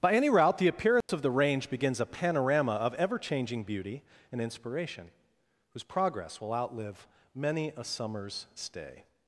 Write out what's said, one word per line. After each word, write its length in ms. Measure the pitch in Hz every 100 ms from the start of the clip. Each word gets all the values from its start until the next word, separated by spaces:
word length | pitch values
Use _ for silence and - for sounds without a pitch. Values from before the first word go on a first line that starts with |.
By 140 | 180
any 160 | 220 285
route 260 | 214 160 -
the 100 | 180
appearance 460 | - 220 240 -
of 80 | 165
the 80 | 139
range 400 | 127 143 135 -
begins 320 | 123 135 117
a 60 | 117
panorama 680 | - 175 160 131 147 131
of 220 | 107 117
ever 240 | 143 190 240
changing 440 | - 143 117 120
beauty 400 | 101 101 95 131 _ - _
and 100 | 123
inspiration, 720 | 117 - 120 143 170 - 85 _ _ _ _ _ _
whose 140 | 113
progress 580 | - 190 190 117 80 -
will 140 | 107
outlive 500 | 117 123 120 104 95 - _ _
many 380 | 131 147 160 156
a 80 | -
summer's 640 | 117 - 110 107 101 - -
stay. 480 | - - 90 71 65 _ _